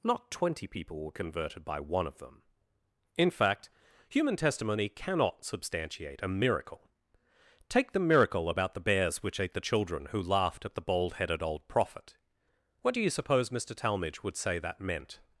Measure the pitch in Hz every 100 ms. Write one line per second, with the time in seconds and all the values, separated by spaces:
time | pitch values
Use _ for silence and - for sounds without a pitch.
0 | 226 240 _ - 175 160 98 101 80 80
1 | 78 - 82 82 76 - 76 73 73 90
2 | 80 - 64 - _ _ _ _ _ _
3 | _ - 175 - 101 101 - _ _ _
4 | _ 277 302 196 156 - 110 107 104 -
5 | - 180 104 - - 101 - 85 80 -
6 | 73 69 95 95 123 92 - - _ _
7 | _ _ _ _ _ _ - 247 269 190
8 | 170 156 110 95 82 87 92 - 95 98
9 | 90 - 95 - 92 - - 107 92 80
10 | 71 107 87 98 90 - 101 - 82 90
11 | 90 - 85 80 80 76 _ 123 - -
12 | - _ _ _ _ _ _ _ 247 247
13 | 202 - - 135 117 123 - 113 113 101
14 | 82 - 101 - 101 87 82 - 95 82
15 | 67 - - _